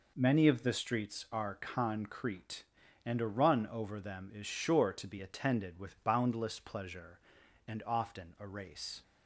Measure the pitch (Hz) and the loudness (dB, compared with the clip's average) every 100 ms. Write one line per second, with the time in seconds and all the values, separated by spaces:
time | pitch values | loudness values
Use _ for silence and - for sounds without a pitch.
0 | _ - 127 151 156 123 120 - - 117 | _ 2 4 8 8 6 2 0 -2 -2
1 | 104 - - 113 104 98 - - 117 110 | -2 -10 -6 -4 -4 -6 -6 -2 0 -2
2 | 101 - 120 92 - - - _ - _ | -6 -4 -4 -4 -10 -14 -14 _ -20 _
3 | 120 117 113 104 156 131 107 117 104 107 | -4 0 0 4 6 6 0 -6 -6 -6
4 | 101 95 95 104 104 - - 165 104 - | -8 -8 -10 -10 -8 -4 4 6 4 0
5 | 95 101 95 - 139 120 92 87 95 - | -10 -10 -10 -2 0 0 -2 -10 -14 -2
6 | 110 117 123 113 113 - - 104 92 87 | 2 4 2 2 -4 -6 -8 -8 -6 -10
7 | 85 87 _ - - _ - 110 110 117 | -16 -20 _ -20 -20 _ -10 -8 0 0
8 | 110 - 85 - 101 101 92 76 - - | 0 -8 -14 -12 -10 -10 -10 -12 -12 -12
9 | _ _ | _ _